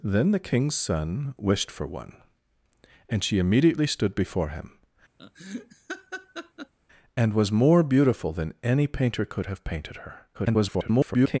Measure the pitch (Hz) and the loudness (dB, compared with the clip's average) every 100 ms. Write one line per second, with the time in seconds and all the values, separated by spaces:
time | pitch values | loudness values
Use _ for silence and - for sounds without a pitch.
0 | 104 101 165 202 - 120 143 - - 82 | 0 2 2 0 0 0 0 -4 -2 -2
1 | 78 104 139 131 101 98 - - 73 73 | -2 -4 -8 -4 0 0 -2 -8 -10 -10
2 | 53 - _ _ _ _ _ _ _ - | -14 -20 _ _ _ _ _ _ _ -20
3 | - 107 - 101 90 113 165 - 147 - | -6 -4 0 0 4 4 4 2 -2 0
4 | 104 - 95 95 76 76 - _ _ _ | -2 -2 -2 -2 -4 -6 -14 _ _ _
5 | _ _ - _ 190 226 - _ - 381 | _ _ -20 _ -14 -14 -16 _ -16 -16
6 | _ 381 - 330 339 - 285 _ _ - | _ -16 -14 -18 -18 -18 -20 _ _ -20
7 | _ - 113 107 101 107 135 175 151 131 | _ 0 2 2 2 4 6 6 6 4
8 | 135 113 82 87 80 - 113 131 143 - | 4 2 -4 -4 -6 -4 -2 0 0 0
9 | 127 - 104 - 95 98 - 80 - - | -2 0 -4 -4 -6 -8 -8 -8 -10 -16
10 | - - _ - 101 107 101 92 - 113 | -16 -20 _ -4 0 2 2 -2 0 0
11 | - 123 135 - | 2 2 2 2